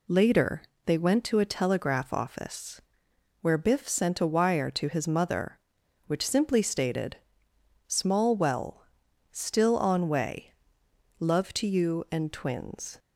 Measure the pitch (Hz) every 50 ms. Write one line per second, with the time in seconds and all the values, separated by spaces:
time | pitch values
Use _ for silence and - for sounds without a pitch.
0 | _ - 175 185 208 233 233 175 131 - - - - _ _ _ _ - 165 160
1 | 170 175 196 233 226 - - 214 202 208 - - 185 185 190 180 - 147 135 131
2 | 139 - - 139 120 123 - - - - - - - - - - _ _ _ _
3 | _ _ _ _ _ _ _ _ - 165 160 156 160 214 254 285 - - - -
4 | 190 175 180 - 185 160 156 165 175 185 180 151 135 135 - - - 147 - 165
5 | 151 160 156 165 180 165 - 90 - - - _ _ _ _ _ _ _ _ _
6 | _ - 151 - - - - 269 311 302 269 226 202 - - - 135 123 117 120
7 | 117 127 - - _ _ _ _ _ _ _ _ _ _ _ _ _ _ - -
8 | - 190 190 208 220 240 233 202 170 143 127 120 - - - - _ _ _ _
9 | _ _ _ _ _ _ _ - - - - 220 220 226 233 - - 196 185 180
10 | 180 160 151 139 113 - - - - - _ _ _ _ _ _ _ _ _ _
11 | _ _ _ _ 165 165 165 180 190 - - - - 202 190 185 175 165 165 165
12 | - _ - 165 156 151 - - - 143 123 - - - - - - - - -
13 | _ _ _